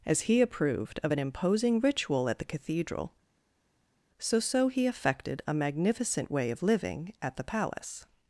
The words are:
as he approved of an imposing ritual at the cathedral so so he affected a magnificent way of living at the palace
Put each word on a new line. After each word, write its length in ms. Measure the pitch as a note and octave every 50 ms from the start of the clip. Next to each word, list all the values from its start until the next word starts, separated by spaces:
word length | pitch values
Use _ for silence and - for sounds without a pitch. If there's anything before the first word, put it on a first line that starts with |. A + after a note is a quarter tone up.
| _
as 180 | - D#3 -
he 200 | - - A3 A#3+
approved 580 | B3 A#3 - - D#3 C#3+ A#2+ - G#2+ - - - -
of 100 | D#3
an 80 | D3+ C#3+
imposing 640 | C#3 C#3 C3 - - F3+ G3+ A3 A#3+ A#3+ A#3 A3+
ritual 480 | A#3 C#4+ C#4 - - - D3 C3 B2 B2
at 100 | A2 -
the 60 | -
cathedral 680 | - - D3+ - - D#3 E3+ E3 - - - - E3+ _ _ _ _ _ _ _ _ _ _ _ _ _ _ _ _ _ _ _ _ _ _
so 220 | - - A#3+ A3+
so 260 | A3+ - - B3+ C4
he 200 | C4 C4 C4 B3+
affected 540 | B3+ A#3+ - - C#3 C3+ - - - C3+ C3+ -
a 80 | - D3+
magnificent 760 | D3+ D3 C#3+ C#3+ D3+ F3 G#3 A#3 - A#3+ - - - - -
way 200 | C#3+ C#3 B2 A#2
of 140 | A#2 - F3
living 480 | G3 A3+ G3 - F2+ F2+ C#3 D#3+ F#3+ - _
at 140 | - C3+ -
the 80 | - -
palace 640 | - - A3 F#3+ - - - - - - - - _ _ _ _